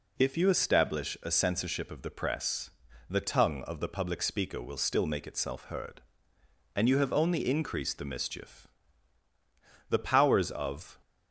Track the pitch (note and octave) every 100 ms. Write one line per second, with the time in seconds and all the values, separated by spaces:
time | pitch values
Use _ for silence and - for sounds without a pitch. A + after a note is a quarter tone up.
0 | _ - C3+ D#3+ F#3+ F3+ - F2 D#2+ D#2
1 | C#2 - F2 - F#2 F2+ F2+ - - C#2+
2 | D2+ - C#2+ A1+ - - - _ - -
3 | - F#2+ - C#3 G2+ C#2+ - D#2 E2+ -
4 | F2+ F2 - - F#2+ C2+ B1 C#2 - A2
5 | E2+ D2 - - - B1+ - C#2+ G#1+ -
6 | - _ _ _ _ _ _ - A#2 C3+
7 | C3+ D3 E3+ E3+ A#2 D3 D#3 D#2+ - -
8 | C#2 C2 - - - - - _ _ _
9 | _ _ _ _ _ _ _ - _ A2
10 | - C3+ C#3+ G#2+ D#2+ - C#2+ C#2+ - -
11 | _ _ _